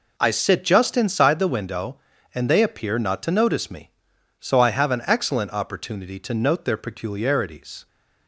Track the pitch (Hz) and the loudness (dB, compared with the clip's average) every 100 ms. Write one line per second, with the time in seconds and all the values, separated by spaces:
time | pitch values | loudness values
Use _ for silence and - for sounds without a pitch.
0 | _ _ 120 - - 185 - 190 247 254 | _ _ 0 2 2 2 4 4 4 0
1 | 214 - 139 160 185 120 92 90 104 - | 0 4 4 4 0 0 -2 -4 -6 -10
2 | _ _ _ 127 123 170 220 - 104 117 | _ _ _ -4 2 2 2 -2 -4 -2
3 | 101 98 - 190 233 156 - 80 - _ | 0 -2 0 2 2 0 -6 -12 -16 _
4 | _ _ _ _ - 131 120 117 143 123 | _ _ _ _ 0 4 4 2 0 0
5 | 113 233 - 131 104 104 98 98 - 104 | 0 -2 0 -2 -2 -4 -6 -8 -8 -10
6 | 92 95 - 113 127 170 - 110 - - | -8 -12 -6 0 0 0 -2 -4 -6 -8
7 | 110 101 120 143 92 76 - - _ _ | -8 -4 0 0 -2 -10 -16 -18 _ _
8 | _ _ | _ _